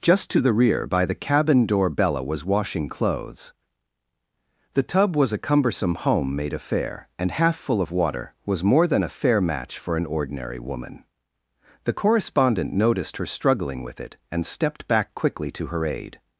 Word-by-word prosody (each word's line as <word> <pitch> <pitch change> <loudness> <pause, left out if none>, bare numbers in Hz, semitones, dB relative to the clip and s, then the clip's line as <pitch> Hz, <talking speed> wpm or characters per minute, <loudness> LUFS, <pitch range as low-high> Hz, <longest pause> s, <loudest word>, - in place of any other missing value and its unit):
Just 180 +3 +4
to - - +4
the 130 -3 +4
rear, 120 +1 +3
by 90 0 +1
the - - -3
cabin 145 -4 +4
door, 100 -3 +2
Bella 70 -3 0
was 75 +3 -4
washing 100 -5 -1
clothes. - - -4 1.2
The 135 - +2
tub 190 0 +2
was 135 -6 +3
a 105 - -1
cumbersome 125 - +1
home 70 -2 0
made 75 0 -3
affair, - - -4
and 90 +1 -1
half 165 0 +2
full 115 -11 -1
of 85 -2 -2
water, 80 -9 -2
was 95 -4 -2
more 145 - +5
than 155 - +2
a - - -5
fair 120 -6 +3
match 75 -9 -3
for 85 - -3
an 85 - 0
ordinary 70 -6 -5
woman. 60 0 -9 0.8
The - - +1
correspondent 145 - +2
noticed 110 +4 +1
her - - -4
struggling 65 -2 0
with 65 - -11
it, - - -12
and 85 0 -2
stepped - - -3
back - - +1
quickly - - -2
to - - -6
her 80 -1 -2
aid. 75 - -6
95 Hz, 180 wpm, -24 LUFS, -, 1.2 s, more